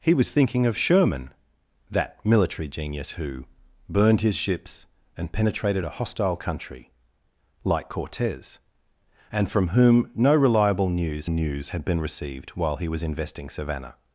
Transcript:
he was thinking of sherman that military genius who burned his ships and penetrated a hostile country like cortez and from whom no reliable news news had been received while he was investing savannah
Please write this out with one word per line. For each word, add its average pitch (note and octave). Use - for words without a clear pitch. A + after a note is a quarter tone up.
he E3
was C3
thinking B2
of A#2
sherman F#2
that F#2
military G2+
genius D2
who C2+
burned G#2+
his G#2+
ships -
and E2
penetrated G2+
a D#2
hostile G2+
country D2
like E2
cortez E2
and G#2
from F#2+
whom A#2+
no C3
reliable G#2+
news E2
news D#2
had D#2+
been E2+
received C#2+
while D#2
he E2
was D#2+
investing D2+
savannah C#2+